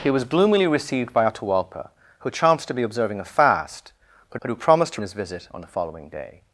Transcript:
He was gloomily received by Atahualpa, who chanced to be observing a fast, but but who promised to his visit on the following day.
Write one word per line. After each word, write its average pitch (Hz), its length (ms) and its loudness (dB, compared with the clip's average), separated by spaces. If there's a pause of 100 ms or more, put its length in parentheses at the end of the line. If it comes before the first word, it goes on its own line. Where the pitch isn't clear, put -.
He 143 80 0
was 131 140 0
gloomily 190 420 4
received 139 480 -2
by 113 120 4
Atahualpa, 95 640 -2 (300)
who 127 120 -6
chanced 165 380 2
to 139 40 -4
be 123 80 -2
observing 107 380 -2
a 92 60 -10
fast, 110 680 0 (400)
but - 100 -10
but 123 100 -6
who 113 60 -4
promised 160 380 2
to 110 80 -8
his 98 120 -8
visit 92 380 -8
on 90 100 -12
the 85 60 -16
following 80 420 -8
day. 76 320 -14 (120)